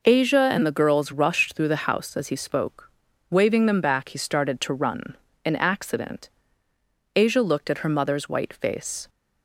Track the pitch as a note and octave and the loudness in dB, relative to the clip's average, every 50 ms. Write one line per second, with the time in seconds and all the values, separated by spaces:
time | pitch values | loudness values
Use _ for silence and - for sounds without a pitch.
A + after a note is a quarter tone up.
0 | _ A3+ A#3+ B3+ C4 B3 C#4 C4+ C4+ C4 - - D#3 D#3 D3 D#3 D3+ D3+ D3 D3 | _ 6 6 6 4 4 4 4 4 4 2 2 0 0 2 2 2 4 4 2
1 | D3 - C#3 C#3+ D3 D#3+ F3 - - - - - D#3 D3+ D#3 D3 - - A#2+ - | 0 -2 -2 0 0 0 2 0 -2 -2 -2 -4 0 0 0 -2 0 -2 -2 -4
2 | - - - - D3 - C3+ - - - - C3+ F#2+ - _ - - _ _ _ | -6 -8 -8 -8 -6 -6 -8 -8 -6 -4 -4 -4 -4 -4 _ -16 -20 _ _ _
3 | _ _ _ _ _ _ F3 F#3 G3+ A3 G#3+ A3+ A3+ G#3+ G3+ F#3 D#3+ D3 C3+ C3 | _ _ _ _ _ _ 2 2 4 4 4 4 4 4 2 2 2 0 0 0
4 | - - - C#3+ - - - D3 C#3+ C#3+ C3 B2+ - - C#3+ C3 C#3+ A#2+ - - | -4 -8 -10 -10 -6 -2 0 0 0 0 -2 -4 -4 -6 -2 -2 -2 -2 -2 -6
5 | - - - _ _ _ _ _ _ E3 D#3 - - F3 G3 - - - - - | -12 -14 -16 _ _ _ _ _ _ -4 -2 0 0 -2 -2 -4 -6 -8 -6 -6
6 | - - - - - _ _ _ _ _ _ _ _ _ _ _ _ _ _ _ | -6 -10 -12 -16 -16 _ _ _ _ _ _ _ _ _ _ _ _ _ _ _
7 | _ _ _ G3+ G#3+ A3+ A3 B3+ A#3 F3 D3 D3 _ - D3 - - D#3+ D3+ D3 | _ _ _ 2 2 4 4 2 2 2 0 0 _ -4 -4 -2 0 0 0 0
8 | C#3 C#3+ C#3+ C#3+ - - D3 B2+ - - - _ - - - - - - - - | 0 0 -2 -4 -4 -4 -4 -4 -4 -6 -8 _ -4 -4 -4 -4 -8 -10 -10 -10
9 | - _ _ _ _ _ _ _ | -12 _ _ _ _ _ _ _